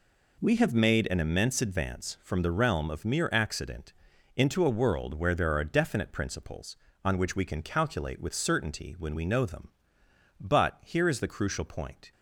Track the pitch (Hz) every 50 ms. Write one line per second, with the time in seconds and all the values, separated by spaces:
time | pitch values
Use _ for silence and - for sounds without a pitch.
0 | _ _ _ _ _ _ _ - - 180 233 226 240 175 120 113 110 110 113 110
1 | - - 90 90 78 78 85 90 110 123 - - - 101 90 90 69 62 62 -
2 | - - - _ _ - 101 90 85 85 85 95 120 123 95 80 78 78 78 -
3 | - 107 127 165 170 - - 113 110 - - - - - 60 58 - - _ _
4 | - - _ _ _ _ _ - 131 139 - 190 175 147 113 104 135 120 87 65
5 | 62 65 76 76 85 87 87 80 87 80 76 73 73 76 - 143 160 - - 113
6 | 78 - - - 73 73 - - - - - - - - - _ _ - _ _
7 | - 98 95 90 92 87 - 95 92 - - 76 76 - - 156 160 139 - -
8 | 71 67 67 - - 82 - - - - 165 147 - 127 - - - - 71 87
9 | 85 76 76 80 82 87 110 131 127 92 - 69 - - _ _ _ _ _ _
10 | _ _ _ _ _ _ _ _ - 95 147 135 92 73 - _ - - - 165
11 | 175 175 139 - 107 92 - - 104 98 - - 82 - - - 73 65 - _
12 | - - _ _